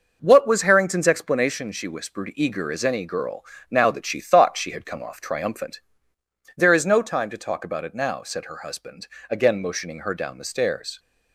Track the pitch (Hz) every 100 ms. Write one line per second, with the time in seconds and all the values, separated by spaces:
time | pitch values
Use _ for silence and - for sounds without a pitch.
0 | _ _ 160 277 277 220 185 196 190 180
1 | 170 156 - 131 127 - 120 95 95 80
2 | - - 98 - 147 95 76 82 127 120
3 | 85 90 62 50 - - _ 123 120 -
4 | - 71 - 180 - - 87 78 - 76
5 | 58 - - 76 98 113 - - _ _
6 | _ _ _ _ _ - 175 170 160 214
7 | 233 151 110 104 - 85 85 82 80 110
8 | 135 73 - 92 - 78 78 73 - 76
9 | - - - 107 123 101 90 87 87 80
10 | 101 87 73 65 67 - 113 71 - -
11 | _ _ _